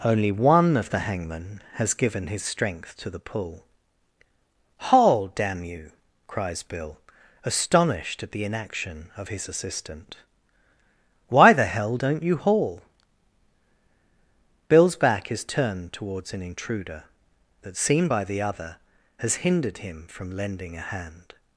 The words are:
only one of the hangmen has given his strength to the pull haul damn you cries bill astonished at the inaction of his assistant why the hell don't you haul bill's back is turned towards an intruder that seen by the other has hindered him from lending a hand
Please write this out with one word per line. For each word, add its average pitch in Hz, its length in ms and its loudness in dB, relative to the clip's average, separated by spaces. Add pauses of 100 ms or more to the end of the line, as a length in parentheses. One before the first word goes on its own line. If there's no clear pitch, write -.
only 110 280 2
one 151 460 4
of 104 120 -2
the 95 160 -4
hangmen 90 560 -8 (120)
has - 200 -2
given 107 340 -2
his 101 160 -6
strength - 540 -6
to - 140 -10
the 87 80 -12
pull 87 480 -8 (1080)
haul 165 500 6
damn 95 360 -4
you 85 280 -12 (340)
cries 92 380 -6
bill 78 360 -10 (440)
astonished 139 800 2
at 101 80 -12
the 104 120 -6
inaction 95 720 -8
of 98 140 -10
his 101 220 -8
assistant - 680 -10 (1080)
why 170 260 10
the 131 120 4
hell 107 320 -2
don't 135 280 0
you 170 140 2
haul 143 460 0 (1900)
bill's 170 300 8
back 110 340 2
is 110 140 -6
turned 95 480 -2
towards 95 400 -8
an 95 80 -8
intruder 90 640 -8 (580)
that 92 160 -12
seen 160 320 2
by 110 180 0
the 101 160 -4
other 90 360 -6 (420)
has - 260 -4
hindered 170 340 0
him 80 280 -12
from 92 280 -10
lending 95 400 -6
a 82 60 -10
hand 85 540 -12 (220)